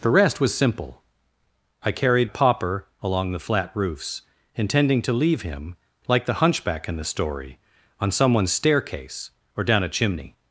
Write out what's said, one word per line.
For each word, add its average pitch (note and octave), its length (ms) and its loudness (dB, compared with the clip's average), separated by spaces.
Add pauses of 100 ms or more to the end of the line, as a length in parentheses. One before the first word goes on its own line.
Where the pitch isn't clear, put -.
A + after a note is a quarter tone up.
The A#2 80 2
rest E3+ 320 4
was B2+ 120 2
simple. G2+ 500 -2 (800)
I G#2+ 80 0
carried B2 400 0
pauper G#2 640 0 (160)
along F#2+ 300 -2
the F2+ 60 -4
flat F#2+ 360 -2
roofs, F#2 480 -4 (320)
intending C3+ 480 2
to B2 100 -2
leave C3+ 300 0
him, D#2+ 340 -10 (300)
like B2 200 2
the A2 140 -2
hunchback D#3+ 480 0
in E2 100 -4
the D#2 60 -6
story, C#2 540 -6 (420)
on G2+ 120 0
someone's A#2 400 4
staircase - 800 -2 (240)
or G#2 80 -4
down G#2+ 180 4
a F2+ 60 -2
chimney. F2 480 -2 (140)